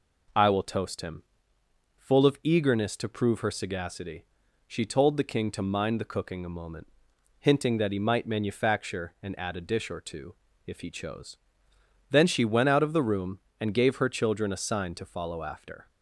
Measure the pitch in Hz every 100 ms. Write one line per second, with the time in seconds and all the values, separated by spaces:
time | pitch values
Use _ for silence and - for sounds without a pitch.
0 | _ _ _ 107 104 98 - 101 90 -
1 | 85 78 _ _ _ _ _ _ _ _
2 | - 135 139 - 147 170 143 117 104 -
3 | 107 - 120 110 110 - 98 95 90 -
4 | 87 80 _ _ _ _ _ - 110 139
5 | 147 147 139 113 107 107 98 98 107 113
6 | - 107 - 92 87 85 82 80 - _
7 | _ _ _ _ 143 143 131 113 101 98
8 | 107 120 113 107 101 - 113 107 - 95
9 | 85 _ 101 92 90 90 87 113 - 82
10 | - 80 69 - _ _ - - 85 -
11 | 80 50 - - _ _ _ _ _ _
12 | _ 139 175 - 117 113 139 143 151 160
13 | 117 101 92 98 _ _ 110 101 131 -
14 | 127 - 113 104 104 95 - 107 90 82
15 | 95 90 85 85 76 67 - - - _